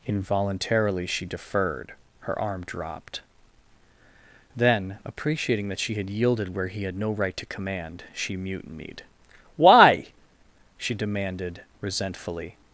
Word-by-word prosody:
Involuntarily 100 0 -1
she - - -3
deferred, - - -4 0.3
her - - -5
arm 100 -4 -4
dropped. - - -9 1.3
Then, 110 -5 +2
appreciating 125 -9 -2
that 95 - -6
she 110 - -1
had 100 -2 -5
yielded 110 -3 0
where 95 -1 -3
he 100 +2 -8
had 95 0 -6
no 110 +1 -2
right 100 -3 -3
to - - -7
command, 90 -4 -8
she 100 - -4
mutinied. 95 -4 -10 0.5
"Why?" - - +10 0.7
she 120 - -3
demanded, 95 -4 -5 0.2
resentfully. 95 -3 -6
100 Hz, 120 wpm, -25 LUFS, 95-105 Hz, 1.3 s, Why